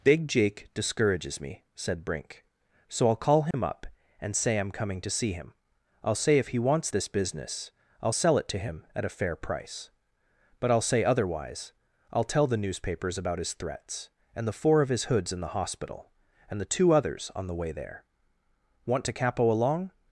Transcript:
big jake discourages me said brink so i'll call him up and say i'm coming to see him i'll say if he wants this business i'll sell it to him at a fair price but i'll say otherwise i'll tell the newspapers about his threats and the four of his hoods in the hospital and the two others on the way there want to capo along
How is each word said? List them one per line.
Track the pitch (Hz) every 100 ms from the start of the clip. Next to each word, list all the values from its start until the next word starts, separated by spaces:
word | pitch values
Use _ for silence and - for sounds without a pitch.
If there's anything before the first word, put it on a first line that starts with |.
big | 139 160 151
jake | 127 104 - -
discourages | - - - 107 90 71 -
me | 69 92 _
said | - - 85
brink | 85 80 - - _ _ _ _ _
so | - 120
i'll |
call | 110 - 156
him | 151 131
up | 87 - - - _ _
and | 107
say | 101 - 95
i'm | 98
coming | - 107 92
to | 98
see | - 117
him | 85 - _ _ _ _ _
i'll | -
say | 107 - 143
if | 120
he | 123
wants | 123 160 -
this | 101 -
business | 101 92 76 60 - - _ _ _
i'll | 113
sell | 117 170 131
it | -
to | 95
him | 107 80 _
at | -
a | 101
fair | - 95
price | 80 - 78 - - - _ _ _ _ _ _ _
but | 123
i'll | 117
say | - 120
otherwise | 98 127 95 78 64 - - _ _ _ _
i'll | - 120
tell | 156 147
the | 113
newspapers | 101 87 - 85 92 90
about | 90 87
his | 82
threats | - 85 - _ - - _ _ -
and | 113
the |
four | - 156 156
of | 135
his | 120 -
hoods | 117 87
in | 90
the | 87 101
hospital | 87 - - 50 - _ _ _ _
and | 104
the | 95 -
two | 180
others | 151 95 62 -
on | - 92
the | 85
way | 82
there | 76 50 - _ _ _ _ _ _ _ _ -
want | 127 120
to |
capo | - 123 - 117
along | 110 123 160 190 _ _